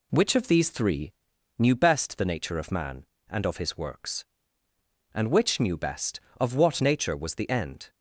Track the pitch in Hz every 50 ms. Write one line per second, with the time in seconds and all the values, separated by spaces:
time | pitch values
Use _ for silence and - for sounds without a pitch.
0 | _ _ - 117 - - - 254 240 - 170 165 165 - - - 113 101 80 71
1 | 73 - _ _ _ _ _ _ _ _ _ - 117 123 127 127 165 170 156 135
2 | - - - - 101 92 85 80 - - 90 80 78 - 95 87 78 69 65 65
3 | 73 _ _ _ _ _ 92 107 98 92 82 - 87 - - - 78 69 64 _
4 | - - - - - _ _ _ _ _ _ _ _ _ _ _ _ _ _ _
5 | _ _ _ 107 110 110 139 208 240 - - - 123 95 85 78 - 71 67 -
6 | - - - - _ _ _ _ 127 120 123 135 165 165 - - 135 139 151 -
7 | - - 76 71 78 80 - - 110 - 123 120 90 67 67 - - - _ _